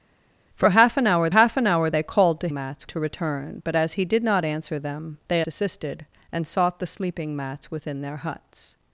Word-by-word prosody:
For - - +5
half 230 +3 +7
an 270 -4 +3
hour 170 -4 +4
half 220 +6 +6
an 260 -4 +2
hour 165 -4 +3
they 155 -1 +1
called 170 -1 +3
to 175 - -3
mats 135 0 -8
to 165 - -7
return, 150 -2 -5
but 165 0 -4
as 160 0 +2
he 190 +3 -1
did 225 +6 +1
not 200 -7 +2
answer 155 0 -4
them 150 +2 -8
they 170 -2 +2
desisted, 160 -2 -4 0.2
and 165 -2 -4
sought 180 +1 +1
the 180 - -4
sleeping 170 -5 -4
mats 135 0 -8
within 150 -3 -7
their 145 +1 -8
huts. - - -10
160 Hz, 200 wpm, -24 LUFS, 150-180 Hz, 0.2 s, half